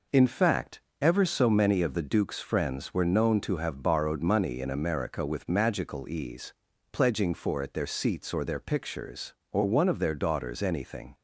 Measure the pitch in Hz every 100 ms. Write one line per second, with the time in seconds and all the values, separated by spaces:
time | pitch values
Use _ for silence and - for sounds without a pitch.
0 | _ 135 127 - 180 71 - - _ _
1 | 147 180 185 - 120 104 101 98 82 67
2 | 76 107 98 - - 104 76 67 - 92
3 | 87 101 113 110 - 85 82 69 85 80
4 | 78 76 82 107 82 62 65 69 82 78
5 | 60 - 73 76 - 92 113 101 85 71
6 | 65 82 65 62 - _ _ _ _ -
7 | 127 110 90 82 - 73 69 80 71 -
8 | 120 85 - 80 73 73 - 147 - -
9 | 57 - - _ _ 95 104 120 185 107
10 | 87 76 87 76 64 62 98 82 64 62
11 | 58 -